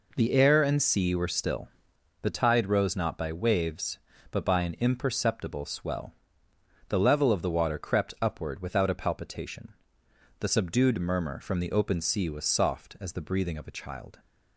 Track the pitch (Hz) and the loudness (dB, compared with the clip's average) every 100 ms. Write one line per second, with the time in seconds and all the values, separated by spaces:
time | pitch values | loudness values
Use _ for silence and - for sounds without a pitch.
0 | _ - 120 131 139 151 143 147 - - | _ -2 2 6 6 6 4 2 2 2
1 | 90 90 87 - - 60 - _ _ _ | 2 2 0 -2 -2 -4 -6 _ _ _
2 | _ _ 110 - 120 120 98 101 98 95 | _ _ -4 0 2 2 2 2 2 0
3 | 82 - 80 85 113 98 82 80 - - | -2 -2 -6 -2 2 2 0 -4 -10 -12
4 | _ - - 101 87 90 87 80 120 127 | _ -20 -6 -2 2 2 0 0 0 0
5 | 135 - 117 - 78 73 71 - 80 53 | -2 0 -2 -2 -8 -6 -8 -8 -4 -6
6 | - _ _ _ _ _ _ _ - 95 | -6 _ _ _ _ _ _ _ -2 2
7 | 110 147 139 98 90 82 80 76 - 110 | 4 4 2 2 0 0 0 -2 0 0
8 | - - 113 - 78 67 90 101 95 87 | 0 -4 -4 -2 -8 -6 -2 0 0 0
9 | 90 85 82 - 78 - - - _ _ | -2 -4 -8 -8 -10 -12 -16 -20 _ _
10 | _ _ _ _ 104 113 90 123 131 104 | _ _ _ _ 0 0 0 2 2 2
11 | 87 90 78 67 - 90 87 104 - 90 | 0 0 -2 -6 -4 -2 2 0 2 -2
12 | - 104 85 73 - - 90 67 - - | -2 -2 -2 -2 -4 2 0 0 -12 -12
13 | 92 - 78 95 87 78 71 - - 65 | -8 -8 -2 -2 0 -4 -8 -12 -12 -12
14 | - - _ _ _ | -12 -20 _ _ _